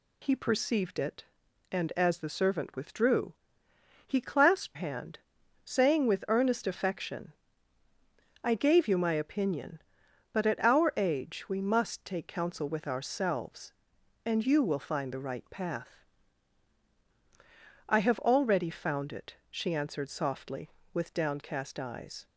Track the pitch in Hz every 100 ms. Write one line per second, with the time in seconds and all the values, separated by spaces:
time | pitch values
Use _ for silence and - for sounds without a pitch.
0 | _ _ - 262 - 214 - 226 185 -
1 | 139 - _ _ _ _ _ 185 165 -
2 | 180 170 156 - 190 180 - - 143 -
3 | 240 185 - - _ _ _ _ _ _
4 | _ 269 - 285 294 381 - - 165 127
5 | 156 - _ _ _ _ - - 262 320
6 | 254 190 - 220 262 240 190 - 190 190
7 | - 120 - _ _ _ _ _ _ _
8 | _ _ _ _ 240 233 277 349 226 185
9 | 175 156 151 - 196 156 - 160 _ _
10 | _ _ _ 220 214 - 233 277 330 -
11 | 190 139 165 - - 196 196 226 226 -
12 | - 180 - - 170 - 147 156 156 131
13 | - - 185 135 101 - - _ _ _
14 | _ _ 233 220 233 302 220 143 - 147
15 | 135 135 135 127 _ - 180 123 - -
16 | _ _ _ _ _ _ _ _ _ _
17 | _ _ _ _ - - - - - 220
18 | 202 226 240 262 254 190 170 - 170 143
19 | 143 107 - - _ - 190 160 147 -
20 | 143 - 147 131 - 135 160 _ _ 170
21 | 170 - 156 143 - 147 139 - 127 117
22 | - - -